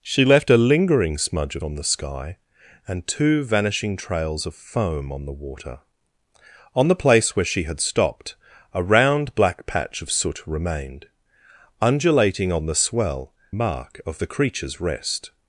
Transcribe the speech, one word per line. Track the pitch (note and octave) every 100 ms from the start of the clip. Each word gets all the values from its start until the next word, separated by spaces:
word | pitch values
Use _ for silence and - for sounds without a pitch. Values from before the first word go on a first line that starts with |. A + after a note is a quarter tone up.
She | - -
left | C3 C#3+ -
a | A#2
lingering | A#2+ D3+ F#3 C#3 E2 D2+
smudge | - E2+ C#2+
of | C#2+
on | D2+ D2
the |
sky, | C#2+ - C#2 C2+ D2 F2+ _ _ - _ -
and | F2+ -
two | - D3+ D3+
vanishing | C3 G#2+ G#2 G2+ G#2+ F#2+
trails | - E2+ D#2+ D#2
of | F2
foam | - - B2 G2 D2+ C#2
on | C#2
the | C#2+
water. | C#2+ C#2+ C2 - B1+ _ _ _ _ _ _ - - _
On | B2+ D3
the | F3+
place | C#3+ A#2 -
where | -
she | F2 G2+
had | D#2+ D#2
stopped | - - F2 - - - _ - _
a | F#2+
round | F2+ A2 C3+ D3 C#3+
black | - F#2+ -
patch | - - - -
of | D#2
soot | - E2+ -
remained, | - D#2 F2 D#2 C2+ C2+ - _ _ _ _ - _ _
undulating | A2+ C#3+ E3 D3 G#2 - F#2
on | E2+ D#2
the |
swell | D#2 - A#2 F#2+ C2+ C2 _ _
mark | G2+ A2+ C2+ - - -
of | -
the | -
creature's | - C#3+ - F2 -
rest. | F2 C#2 - - - _